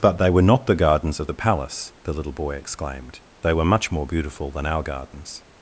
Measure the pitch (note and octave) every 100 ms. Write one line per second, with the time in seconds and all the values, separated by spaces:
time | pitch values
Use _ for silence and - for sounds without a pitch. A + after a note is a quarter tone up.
0 | G#2+ F2 F#2 F2+ F#2 C3 - F2 D#2+ D2+
1 | D#2 - D2 D2+ A2+ E2 C2 - - _
2 | - D2+ D2 C#2 D2 C#2+ C#2 - D2 C2+
3 | B1+ - _ _ E2+ E2 E2 A2 - D#2+
4 | D2 E2 D2 - C#2+ C#2+ D2 D#2+ D2 C2+
5 | C2 D2 D2 - _ _